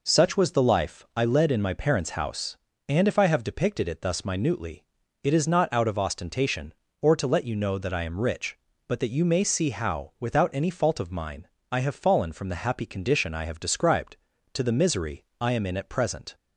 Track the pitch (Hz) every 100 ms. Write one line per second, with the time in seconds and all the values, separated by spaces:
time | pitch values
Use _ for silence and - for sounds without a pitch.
0 | - - 180 - 175 - 123 95 76 -
1 | - - 117 135 160 117 101 90 147 120
2 | 82 - 73 - - - _ _ - 147
3 | 202 208 185 151 110 - 196 - 85 80
4 | 92 90 98 92 131 170 82 76 _ _
5 | _ _ 139 160 151 175 180 120 113 101
6 | 95 - 87 127 135 - 73 _ _ _
7 | 147 156 135 147 120 107 101 98 95 87
8 | 82 85 120 90 - - _ _ - 123
9 | 123 131 170 170 202 - 156 101 113 78
10 | 69 _ 117 143 175 139 170 - 156 156
11 | 87 90 78 73 - _ _ 127 135 -
12 | 185 180 85 - 95 87 120 - 117 98
13 | 92 147 85 80 80 80 - - 170 95
14 | - - _ _ _ - 123 113 180 110
15 | 78 71 _ _ 120 120 95 92 - -
16 | 117 - - - _